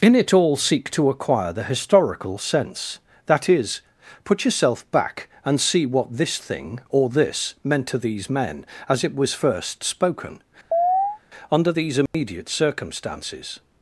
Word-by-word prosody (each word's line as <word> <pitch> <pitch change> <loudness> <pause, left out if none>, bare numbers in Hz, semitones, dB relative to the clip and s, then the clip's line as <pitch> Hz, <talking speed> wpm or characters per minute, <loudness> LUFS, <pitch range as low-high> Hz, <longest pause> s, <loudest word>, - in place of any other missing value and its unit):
In 225 +5 +9
it 225 -5 +3
all 170 -6 +6
seek 140 - +1
to 145 -5 +3
acquire 115 - -1
the - - -6
historical 140 +9 +2
sense. - - -2 0.3
That - - +3
is, 375 +3 +2 0.4
put 205 0 +1
yourself 210 - +1
back - - -1 0.2
and 140 +1 +2
see 180 -3 +4
what 125 -2 -1
this 165 - 0
thing, 120 - -9
or 135 -2 +3
this, 150 +5 0
meant 140 -2 0
to 130 - -2
these 110 -2 -5
men, 130 - -3 0.2
as - - +1
it - - -1
was - - 0
first - - -2
spoken, 180 -2 -2 1.1
under 170 +3 +4
these 160 -5 -1
immediate 145 +2 -2
circumstances. 150 -2 -4
145 Hz, 150 wpm, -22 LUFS, 130-175 Hz, 1.1 s, In